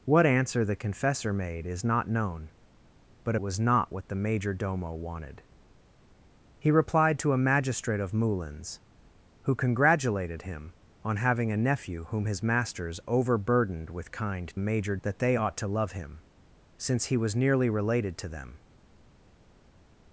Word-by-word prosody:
What 160 +5 +7
answer 130 -4 +3
the 105 0 -1
confessor 110 +4 -1
made 90 -4 -5
is 90 +1 -6
not 115 -2 +1
known, 95 -9 -3 0.7
but 115 -1 -1
was 100 -1 -4
not 120 0 +3
what 95 +1 -9
the - - -6
major 100 0 -1
domo 95 -4 -4
wanted. 85 -1 -10 1.2
He 155 - +3
replied 160 0 +5
to 145 0 +2
a 130 - +2
magistrate 130 -4 +2
of 100 -1 -4
Moulins, 95 -9 -2 0.6
who 135 - +1
congratulated 120 - +3
him 85 -3 -11 0.3
on 110 0 -2
having 120 0 +2
a 105 - -1
nephew 110 -8 -1
whom 105 +4 -3
his 105 -1 -3
masters 110 -8 -1
overburdened 120 -7 +1
with 85 0 -10
kind 95 -6 -6
major, 100 0 -1
that 100 -2 -4
they 125 0 +3
ought 105 -3 -1
to 110 - -3
love 105 0 -1
him, 80 -4 -12 0.5
since 125 -3 -1
he 130 - +1
was 115 -2 -1
nearly 130 0 +4
related 105 -3 0
to 90 - -8
them. 70 -6 -14
105 Hz, 150 wpm, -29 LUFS, 90-120 Hz, 1.2 s, What